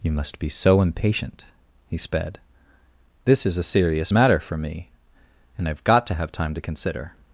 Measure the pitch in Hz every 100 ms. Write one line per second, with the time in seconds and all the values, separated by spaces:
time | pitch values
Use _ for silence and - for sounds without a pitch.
0 | 82 76 73 - 78 - - 95 92 -
1 | 107 107 - - - _ _ _ _ 85
2 | - 82 85 98 _ _ _ _ _ _
3 | _ _ - 135 98 87 - 101 87 78
4 | 78 107 131 82 - 80 78 80 - _
5 | _ _ _ _ _ - 82 76 - 120
6 | 120 85 82 - 78 78 - 80 - -
7 | - _ _